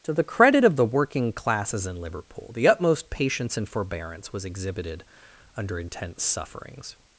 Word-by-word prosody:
To 155 - -4
the 165 +2 +2
credit 260 - +6
of 225 -10 +6
the 125 - +5
working 135 0 -1
classes 110 -2 -2
in 90 -2 -9
Liverpool, 85 -1 -13
the - - +3
utmost 165 -3 +3
patience 135 -4 -2
and 105 -3 -5
forbearance 95 -1 -8
was 100 -2 -7
exhibited 90 -3 -8 0.5
under 95 -3 -6
intense 85 0 -8
sufferings. - - -5
105 Hz, 160 wpm, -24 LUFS, 90-140 Hz, 0.5 s, credit